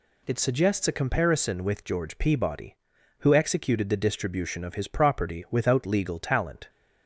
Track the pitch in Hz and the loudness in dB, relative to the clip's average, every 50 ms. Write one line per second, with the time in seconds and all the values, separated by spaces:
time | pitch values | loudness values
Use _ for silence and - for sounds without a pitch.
0 | _ _ _ _ _ - 127 - - 139 123 135 170 196 196 - - - - - | _ _ _ _ _ -6 -4 -2 -2 -2 0 2 2 2 2 0 -2 -4 -2 -2
1 | 139 127 - 165 170 170 165 - - - 95 90 92 101 101 - _ - 98 87 | 0 0 2 2 4 2 2 2 0 -2 -2 -2 -2 -2 -2 -4 _ -6 -4 -4
2 | 82 76 - - - 151 151 127 101 82 73 67 52 - _ _ _ _ _ _ | -4 -8 -4 0 2 2 2 2 0 -2 -4 -6 -14 -18 _ _ _ _ _ _
3 | _ _ _ _ - 143 143 147 160 - - 170 - - 120 104 104 101 107 98 | _ _ _ _ 4 6 6 6 4 2 -4 -2 0 0 0 0 2 -2 -2 0
4 | 101 107 - - - 95 87 92 87 - - 85 87 87 - 107 98 - - - | 0 -2 -2 -2 -6 -4 -4 -4 -6 -4 -6 -8 -8 -8 -6 -8 -8 -6 0 2
5 | 151 143 135 - 90 87 85 85 87 _ - 120 113 123 127 131 - 92 107 104 | 2 2 2 0 -4 -4 -6 -10 -8 _ -2 0 4 4 2 2 2 0 0 0
6 | 95 87 85 82 - - 131 120 92 76 60 - - - _ _ _ _ _ _ | 0 -2 -6 -8 -2 -2 -2 -2 -2 -4 -12 -16 -20 -20 _ _ _ _ _ _
7 | _ | _